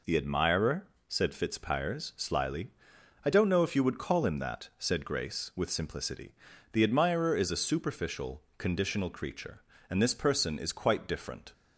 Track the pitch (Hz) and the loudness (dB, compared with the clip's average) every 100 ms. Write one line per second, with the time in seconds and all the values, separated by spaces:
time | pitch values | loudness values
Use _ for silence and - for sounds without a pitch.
0 | - 80 69 71 82 90 113 170 - _ | 2 0 2 2 4 4 2 0 -6 _
1 | _ - 110 - 82 - - 69 73 139 | _ 0 0 0 -4 -4 -4 -2 -2 -6
2 | - - - 76 67 71 110 _ - - | -10 -10 -2 0 0 -4 -8 _ -20 -20
3 | - _ 147 190 214 180 170 139 127 127 | -20 _ 2 4 4 4 4 2 2 0
4 | - 180 120 73 65 57 - _ - 85 | 0 2 2 0 -4 -6 -12 _ -2 -2
5 | 67 69 64 - - - 85 - 78 73 | -2 -4 -4 -8 -8 -4 -4 -2 -4 -6
6 | - - - _ - - _ 110 107 131 | -8 -8 -14 _ -20 -20 _ 2 4 4
7 | 175 170 165 131 90 82 - 156 156 - | 4 2 2 2 0 0 0 0 -2 -4
8 | 85 - 65 65 _ _ 95 85 98 104 | -6 -4 -8 -8 _ _ -2 0 0 -2
9 | 90 - 71 - - - _ - - 92 | -4 -4 -8 -8 -14 -16 _ -20 -2 2
10 | 120 - 147 135 - 76 - - 113 107 | 2 4 2 2 0 -2 -4 0 2 2
11 | - 85 - 58 - - _ | 0 -6 -4 -12 -14 -20 _